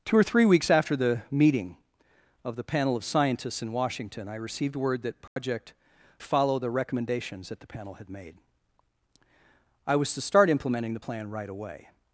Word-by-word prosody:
Two 220 - +3
or 215 - +9
three 235 +3 +5
weeks 180 -4 +6
after 155 -2 +4
the 120 -3 0
meeting 135 - +3 0.7
of 120 -2 -7
the 120 - -7
panel 135 -3 0
of 105 - -9
scientists 130 -5 0
in 115 -1 -7
Washington 120 -4 -5
I 105 - -9
received 125 +6 -5
word 130 -2 -2
that 120 - -7
Project 125 -4 -7 0.5
Follow 140 -1 +2
the 125 -2 -4
recommendations 120 -7 -4
that - - -11
the - - -22
panel 100 -3 -13
had 100 0 -19
made. 95 -4 -15 1.5
I 140 - +2
was 145 0 0
to 135 - -7
start 200 +6 +6
implementing 125 -6 -1
the 115 - -8
plan 110 -2 -9
right 105 -1 -8
away. 100 +2 -12
125 Hz, 180 wpm, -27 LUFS, 110-140 Hz, 1.5 s, or